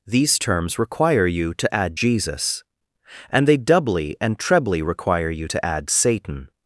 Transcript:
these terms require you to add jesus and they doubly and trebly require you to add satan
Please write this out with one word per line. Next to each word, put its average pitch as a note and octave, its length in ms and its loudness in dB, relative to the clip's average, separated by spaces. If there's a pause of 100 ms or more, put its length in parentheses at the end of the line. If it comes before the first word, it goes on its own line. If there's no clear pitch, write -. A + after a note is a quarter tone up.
these B2+ 340 2
terms F2 400 -2
require A#2+ 480 2
you E2+ 260 -2
to - 200 -2
add F2+ 220 -2
jesus F#2+ 720 -4 (680)
and C#3 180 4
they D3+ 80 6
doubly A#2 640 2
and A2 180 0
trebly A2 420 2
require E2 500 0
you D#2+ 180 -6
to - 180 -4
add D#2 240 -2
satan E2 600 -2 (160)